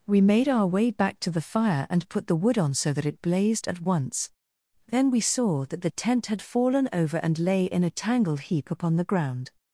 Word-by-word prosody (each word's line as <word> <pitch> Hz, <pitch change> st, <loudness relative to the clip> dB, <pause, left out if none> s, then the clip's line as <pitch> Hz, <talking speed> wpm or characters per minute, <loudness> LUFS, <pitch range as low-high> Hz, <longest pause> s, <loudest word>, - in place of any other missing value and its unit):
We 200 Hz, -1 st, +5 dB
made 215 Hz, +8 st, +5 dB
our 235 Hz, -7 st, +3 dB
way 200 Hz, +6 st, +2 dB
back 200 Hz, -3 st, -1 dB
to 185 Hz, -, -2 dB
the 165 Hz, -1 st, -2 dB
fire 200 Hz, -5 st, 0 dB
and 175 Hz, 0 st, -1 dB
put 210 Hz, -, -5 dB
the 180 Hz, -, +2 dB
wood 225 Hz, +9 st, +2 dB
on 155 Hz, -9 st, +1 dB
so 145 Hz, +3 st, +1 dB
that 145 Hz, +1 st, -3 dB
it 145 Hz, -, -4 dB
blazed 200 Hz, +5 st, +1 dB
at 175 Hz, -, -5 dB
once. 165 Hz, -8 st, -1 dB, 0.6 s
Then 260 Hz, +3 st, +2 dB
we 240 Hz, -, +3 dB
saw 195 Hz, -, +1 dB
that 160 Hz, +6 st, -9 dB
the 170 Hz, -4 st, -2 dB
tent 235 Hz, +3 st, -1 dB
had 215 Hz, -2 st, -4 dB
fallen 255 Hz, +2 st, +1 dB
over 165 Hz, -2 st, -1 dB
and 165 Hz, 0 st, -1 dB
lay 185 Hz, +2 st, +1 dB
in 180 Hz, -1 st, 0 dB
a 170 Hz, -, 0 dB
tangled 210 Hz, -, 0 dB
heap 160 Hz, -2 st, -4 dB
upon 170 Hz, 0 st, -1 dB
the 175 Hz, -, +1 dB
ground. 140 Hz, -9 st, -3 dB
185 Hz, 230 wpm, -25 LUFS, 165-220 Hz, 0.6 s, We